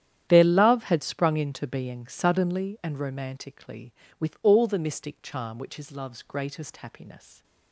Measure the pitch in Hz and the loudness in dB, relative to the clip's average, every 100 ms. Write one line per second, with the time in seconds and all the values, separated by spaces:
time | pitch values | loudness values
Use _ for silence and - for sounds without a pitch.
0 | _ _ _ 175 170 175 214 247 - 165 | _ _ _ 8 8 6 4 4 0 -2
1 | - - 165 156 143 139 131 135 127 123 | -2 0 0 0 -4 -6 -6 -4 -6 -10
2 | 120 - 180 170 180 180 190 208 165 139 | -14 0 2 2 0 -2 -6 -8 -8 -6
3 | 139 135 131 135 - - - 113 117 _ | -6 -6 -8 -10 -14 -16 -16 -14 -14 _
4 | _ _ 160 _ 214 208 233 196 156 - | _ _ -8 _ 6 6 4 0 -4 -6
5 | 147 - - 139 113 113 131 - 143 139 | -12 -14 -12 -8 -8 -10 -12 -12 -14 -10
6 | 135 120 - 143 139 - 151 - 117 - | -10 -12 -10 -6 -6 -8 -14 -12 -16 -16
7 | - - - - _ _ _ | -18 -18 -20 -20 _ _ _